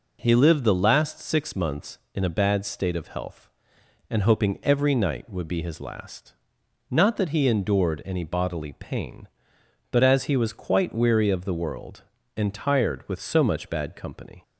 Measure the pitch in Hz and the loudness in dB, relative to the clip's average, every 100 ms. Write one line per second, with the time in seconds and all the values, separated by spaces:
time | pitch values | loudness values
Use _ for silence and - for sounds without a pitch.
0 | _ _ 120 120 147 156 113 92 104 139 | _ _ 2 6 6 4 2 4 4 2
1 | 151 - - 156 - - 82 71 - - | 0 -6 -2 -2 -2 -2 -2 -2 -10 -20
2 | _ - 95 82 101 101 101 - 92 85 | _ -4 -2 0 0 0 -4 -4 -2 -2
3 | 76 - - - _ _ _ _ _ _ | -6 -8 -10 -14 _ _ _ _ _ _
4 | _ 113 101 110 101 - 143 143 143 131 | _ 0 4 4 2 0 0 2 2 2
5 | 92 62 - 95 80 85 82 76 64 50 | 0 -2 -6 -8 -4 -4 -4 -8 -10 -10
6 | - - - _ _ _ _ _ _ 131 | -14 -20 -20 _ _ _ _ _ _ 2
7 | 202 233 175 156 135 110 95 101 87 80 | 2 0 -2 2 2 2 2 2 2 -2
8 | - 92 82 87 90 85 76 - - 123 | -4 -6 -2 -2 -2 -4 -8 -12 -8 -6
9 | 69 55 - _ _ _ _ _ _ 120 | -6 -12 -20 _ _ _ _ _ _ 2
10 | 131 131 - 135 113 - - 190 185 113 | 4 4 2 0 0 -4 0 0 0 0
11 | 120 113 104 92 95 85 82 64 52 104 | 2 4 2 0 -2 -4 -4 -6 -12 -18
12 | _ _ _ - 104 - - 143 98 67 | _ _ _ -4 -4 -2 -2 0 0 -4
13 | - 92 - 165 127 78 - 80 73 - | -8 -8 0 2 2 0 -4 -6 -6 -8
14 | 78 67 57 87 _ | -12 -12 -18 -18 _